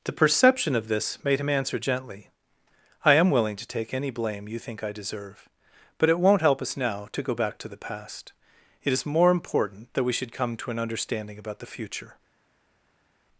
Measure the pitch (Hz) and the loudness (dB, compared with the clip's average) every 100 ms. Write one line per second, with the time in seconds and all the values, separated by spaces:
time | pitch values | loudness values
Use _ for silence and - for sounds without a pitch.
0 | - - 160 - 254 262 - 123 110 107 | -8 2 2 6 6 6 0 -2 0 -2
1 | - - 143 139 143 139 131 120 139 131 | -2 -4 0 0 0 -2 -2 -4 -2 -4
2 | 131 101 - _ _ _ _ _ _ _ | -6 -16 -18 _ _ _ _ _ _ _
3 | 160 147 180 135 110 101 - 117 113 131 | 6 6 6 4 2 -2 -6 -6 -4 -4
4 | 139 120 110 101 104 113 - 110 107 107 | -4 -2 -4 -4 -8 -8 -8 -8 -8 -8
5 | 98 107 101 - _ _ _ _ _ _ | -8 -8 -10 -16 _ _ _ _ _ _
6 | 160 170 185 202 156 135 127 139 123 101 | 2 4 4 6 4 2 -2 -4 -4 -4
7 | 104 - 127 113 110 - 107 101 - 107 | -6 -6 -4 -2 -2 -4 -14 -12 -10 -10
8 | 104 - - _ _ _ _ _ 143 131 | -10 -16 -18 _ _ _ _ _ -2 -2
9 | 147 156 175 180 - 139 101 101 123 - | 0 4 4 4 0 0 0 -6 -6 -2
10 | 123 117 117 - 123 113 - 117 113 113 | -2 -2 -6 -4 -4 -4 -6 -6 -4 -6
11 | - 110 107 104 104 104 117 - 107 - | -4 -6 -6 -10 -10 -10 -12 -10 -10 -10
12 | 107 - _ _ _ _ _ _ _ _ | -14 -20 _ _ _ _ _ _ _ _
13 | _ _ _ | _ _ _